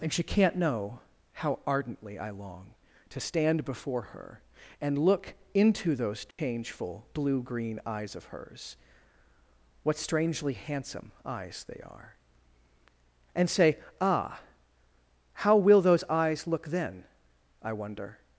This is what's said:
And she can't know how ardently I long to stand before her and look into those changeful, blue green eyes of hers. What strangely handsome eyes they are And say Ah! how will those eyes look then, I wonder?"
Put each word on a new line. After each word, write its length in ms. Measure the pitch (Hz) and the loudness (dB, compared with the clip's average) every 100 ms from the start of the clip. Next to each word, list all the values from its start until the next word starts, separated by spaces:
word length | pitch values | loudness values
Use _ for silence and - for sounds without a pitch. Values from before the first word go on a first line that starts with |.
And 100 | 160 | -2
she 120 | - | -2
can't 320 | - - 190 | 0 4 4
know 440 | 180 170 117 101 120 _ _ _ | 4 0 0 -6 -10 _ _ _
how 280 | - 156 135 | -6 -4 -2
ardently 520 | - 139 123 - 107 101 | -2 -2 -2 -10 -12 -10
I 140 | 104 | -8
long 420 | 101 101 90 101 - _ _ _ | -8 -12 -12 -16 -20 _ _ _
to 120 | 139 | -10
stand 460 | - 165 156 160 135 | -4 0 2 2 -2
before 360 | 123 - 123 | -8 -4 -6
her 400 | 101 - 50 - _ - - - | -6 -14 -16 -18 _ -20 -20 -6
and 180 | 143 143 | -2 2
look 360 | 170 196 - - - | 4 2 -2 -20 -2
into 400 | 196 214 208 175 | 4 6 4 0
those 300 | 131 113 110 | 0 -2 -4
changeful, 800 | - - 139 117 113 - - 95 - | -12 -6 -4 -4 -8 -8 -8 -8 -10
blue 300 | 156 143 135 | -4 0 0
green 380 | 123 120 113 110 117 | -2 -4 -4 -6 -6
eyes 300 | 107 104 - | -6 -6 -10
of 100 | - | -12
hers. 520 | - - - - - - - _ _ _ _ _ _ _ _ | -14 -14 -16 -18 -18 -20 -20 _ _ _ _ _ _ _ _
What 140 | 151 151 | -2 -2
strangely 560 | - 160 165 156 147 | -2 0 0 0 -4
handsome 580 | 120 - 143 - - - - - | -4 -6 -6 -6 -12 -14 -14 -10
eyes 400 | 117 90 - - | -8 -10 -12 -14
they 140 | - | -14
are 340 | 50 50 - - _ _ _ _ _ _ _ _ _ _ _ | -16 -18 -20 -20 _ _ _ _ _ _ _ _ _ _ _
And 160 | - 180 | 0 0
say 280 | - 160 151 - - | 6 4 4 -10 -2
Ah! 400 | 190 156 - - - _ _ _ _ _ _ _ _ | 2 2 0 -10 -18 _ _ _ _ _ _ _ _
how 240 | - 208 214 | -2 4 6
will 240 | 190 208 | 10 10
those 220 | 180 175 - | 10 4 4
eyes 400 | 160 160 156 175 | 0 2 0 -2
look 200 | 160 147 | -2 -2
then, 360 | 175 131 92 - _ _ _ _ _ | -4 -4 -8 -20 _ _ _ _ _
I 120 | 113 | -8
wonder?" 460 | 107 104 101 101 107 _ | -6 -6 -8 -12 -14 _